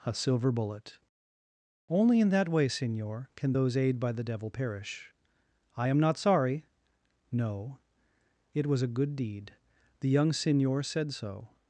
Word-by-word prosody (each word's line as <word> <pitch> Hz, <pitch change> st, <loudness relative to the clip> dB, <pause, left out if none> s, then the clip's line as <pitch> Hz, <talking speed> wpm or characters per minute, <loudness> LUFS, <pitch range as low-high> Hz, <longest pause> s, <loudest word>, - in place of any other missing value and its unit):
A 120 Hz, -, -2 dB
silver 130 Hz, +2 st, +1 dB
bullet. 105 Hz, -2 st, -5 dB, 0.9 s
Only 225 Hz, +7 st, +5 dB
in 215 Hz, -2 st, +5 dB
that 195 Hz, -2 st, +3 dB
way 160 Hz, -4 st, +3 dB
Signor 115 Hz, 0 st, -5 dB
can 135 Hz, -3 st, -1 dB
those 130 Hz, -1 st, +1 dB
aid 130 Hz, -2 st, +2 dB
by 120 Hz, 0 st, -1 dB
the 120 Hz, +1 st, -5 dB
devil 110 Hz, -2 st, -6 dB
perish. 105 Hz, -4 st, -7 dB, 0.6 s
I 120 Hz, +2 st, 0 dB
am 135 Hz, +3 st, +4 dB
not 155 Hz, +1 st, +3 dB
sorry. 155 Hz, -7 st, +2 dB, 0.7 s
No. 120 Hz, +2 st, -4 dB, 0.8 s
It 150 Hz, -1 st, 0 dB
was 140 Hz, -3 st, +1 dB
a 130 Hz, -, +1 dB
good 140 Hz, +4 st, -2 dB
deed. 105 Hz, -6 st, -7 dB, 0.5 s
The 135 Hz, -, -1 dB
young 145 Hz, +4 st, +4 dB
Signor 140 Hz, -2 st, +2 dB
said 150 Hz, +1 st, -3 dB
so." 105 Hz, -2 st, -10 dB
130 Hz, 155 wpm, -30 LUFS, 115-145 Hz, 0.9 s, Only